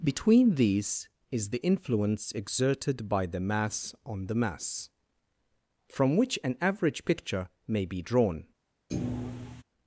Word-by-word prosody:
Between 220 - +6
these 105 -6 +1 0.2
is 105 -4 -2
the 120 +3 -4
influence 110 - 0
exerted 130 +1 -1
by 100 -2 +1
the 90 +1 -5
mass 105 +3 -2
on 95 -4 -7
the 110 - -4
mass, 115 -9 -2 1.0
from 135 +3 +2
which 250 +2 +3
an 130 -3 -1
average 185 -4 0
picture 95 - -1 0.2
may 105 -4 0
be 90 0 -7
drawn. 105 - +1
110 Hz, 120 wpm, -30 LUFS, 100-140 Hz, 1.0 s, Between